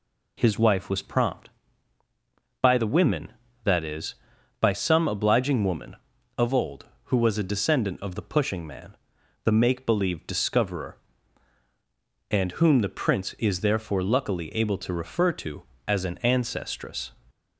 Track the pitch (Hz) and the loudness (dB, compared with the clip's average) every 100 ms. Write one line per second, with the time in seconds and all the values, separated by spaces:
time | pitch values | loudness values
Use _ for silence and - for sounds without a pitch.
0 | _ _ _ - 117 104 113 95 - 95 | _ _ _ 2 2 4 4 2 0 -4
1 | - 127 110 - - _ _ _ _ _ | -2 0 0 -4 -20 _ _ _ _ _
2 | _ _ _ _ _ _ 127 127 110 139 | _ _ _ _ _ _ 2 4 2 4
3 | 160 82 80 - _ _ 104 87 78 78 | 4 2 -6 -18 _ _ 0 0 0 -6
4 | - - _ _ _ _ 107 95 - 160 | -8 -12 _ _ _ _ 0 0 0 2
5 | 160 104 104 117 131 131 98 82 55 107 | 2 0 2 2 2 0 0 -2 -8 -18
6 | _ _ _ - 120 127 80 69 - _ | _ _ _ -4 0 0 -2 -8 -18 _
7 | _ 123 117 107 95 101 - 147 101 82 | _ 2 2 0 -2 -2 0 0 0 -4
8 | 98 90 - 151 139 92 80 65 - - | -6 -8 -2 -2 -2 -6 -8 -12 -16 -20
9 | _ _ _ _ - 107 120 127 - 110 | _ _ _ _ 2 4 4 2 0 0
10 | 95 85 - - - 123 95 87 67 - | 0 -4 -6 -6 0 0 0 -4 -8 -12
11 | _ _ _ _ _ _ _ _ _ _ | _ _ _ _ _ _ _ _ _ _
12 | _ _ _ 101 92 - 165 135 98 - | _ _ _ 0 0 2 2 4 0 -2
13 | - 117 - - 113 92 104 107 - 98 | -2 -2 -4 -2 -2 2 0 0 0 -2
14 | 95 127 123 90 82 110 107 98 - 85 | 2 0 0 -6 -4 -4 -2 -2 -4 -6
15 | 82 - 180 - 80 71 - _ - 101 | -4 0 0 -2 -8 -10 -16 _ -2 -2
16 | 90 87 120 127 120 - - - - - | -2 -2 0 0 -2 -6 -8 -10 -10 -10
17 | - _ _ _ _ | -14 _ _ _ _